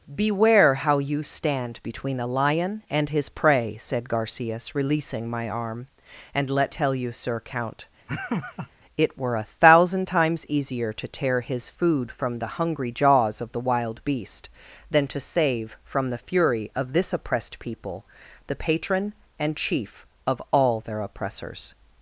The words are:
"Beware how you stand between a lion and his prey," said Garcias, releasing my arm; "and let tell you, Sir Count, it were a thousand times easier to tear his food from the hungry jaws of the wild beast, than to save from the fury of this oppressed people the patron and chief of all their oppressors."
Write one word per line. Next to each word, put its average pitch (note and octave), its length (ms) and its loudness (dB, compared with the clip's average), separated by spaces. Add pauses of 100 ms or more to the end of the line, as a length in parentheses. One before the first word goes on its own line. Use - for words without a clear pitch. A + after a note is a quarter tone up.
(120)
"Beware G#3 600 6
how C#3+ 240 2
you C#3+ 240 -2
stand C3 640 -2
between C3 360 -6
a A#2+ 60 -2
lion D#3 640 0
and D3 220 0
his D3 180 0
prey," A#2 480 2
said B2 320 -4
Garcias, A2+ 640 -4
releasing C#3 560 -2
my A#2 180 -4
arm; A#2 420 -6 (440)
"and C#3 160 0
let C#3 240 2
tell C#3 260 0
you, B2 180 -4
Sir A#2 260 -4
Count, - 500 -8 (1080)
it - 220 0
were B2 160 -2
a G#2+ 80 -2
thousand F3 640 6
times E3 400 0
easier B2+ 460 -2
to - 160 -8
tear B2+ 320 -2
his B2 280 -4
food D3 440 0
from A#2+ 240 -4
the A#2 260 -6
hungry C#3+ 300 -2
jaws C3 480 4
of A2+ 100 -6
the A#2+ 100 -4
wild A#2+ 440 -2
beast, C3 440 -4 (400)
than C#3+ 200 2
to C#3+ 100 -6
save B2+ 640 0
from C3 280 -2
the A#2+ 140 -6
fury C3 520 2
of B2+ 160 -4
this F3+ 200 2
oppressed - 460 -2
people G#2 480 -8 (400)
the C#3 80 -4
patron F#3+ 600 -2 (260)
and D3+ 160 -2
chief - 500 -4 (220)
of B2+ 120 -2 (120)
all B2+ 260 4
their G#2+ 220 -4
oppressors." - 760 -6 (260)